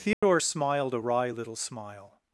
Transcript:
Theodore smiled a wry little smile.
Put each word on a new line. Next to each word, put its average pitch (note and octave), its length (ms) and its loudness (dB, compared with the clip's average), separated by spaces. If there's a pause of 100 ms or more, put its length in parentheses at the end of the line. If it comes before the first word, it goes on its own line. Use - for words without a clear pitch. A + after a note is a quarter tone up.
Theodore G3+ 400 4
smiled C#3+ 560 0
a A#2 60 -2
wry A#2+ 320 0
little A2+ 260 -8
smile. G#2 640 -12 (140)